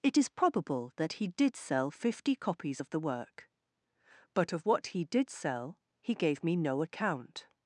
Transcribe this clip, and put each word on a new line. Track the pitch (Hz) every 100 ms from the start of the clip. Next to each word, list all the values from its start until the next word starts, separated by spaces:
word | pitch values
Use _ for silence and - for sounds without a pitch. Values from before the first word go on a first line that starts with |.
It | 277
is | 294 269
probable | - 359 220 - 131 120
that | - 160
he | - 202
did | - - -
sell | - 131 135
fifty | - 233 - -
copies | 262 - 165 156 135
of | 143
the | 160
work; | 156 123 123 - - _ _ _ _ _ _ - _
but | - 170
of | 170 208
what | 226 -
he | 185
did | 160 247 269
sell | - 156 123 127 - _ _
he | -
gave | 233 165 143
me | 165
no | 175 151 135
account. | 160 - 214 139 120 - - _